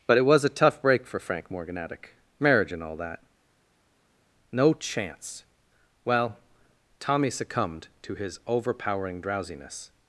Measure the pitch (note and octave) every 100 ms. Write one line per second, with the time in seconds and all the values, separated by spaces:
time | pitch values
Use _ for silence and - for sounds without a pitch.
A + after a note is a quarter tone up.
0 | - A#2+ C3 D3+ C3+ - D3+ - C3+ B2+
1 | - G#2 - F2 - F#2 E2 F2+ E2 -
2 | - _ _ _ D3 A#2+ F#2 E2+ D#2+ D#2
3 | E2+ E2 _ _ _ _ _ _ _ _
4 | _ _ _ _ _ A#2+ D3 D3+ - -
5 | F#2 - - - _ _ _ _ _ _
6 | - A#2+ A#2+ G#2 _ _ _ _ _ _
7 | - C#3+ C3+ - - - F#2+ D#2+ - _
8 | - G2+ G2+ - - A#2+ A#2 A#2 G#2+ G2
9 | F#2+ F2+ F#2 G2+ F2 D2 C2+ - - _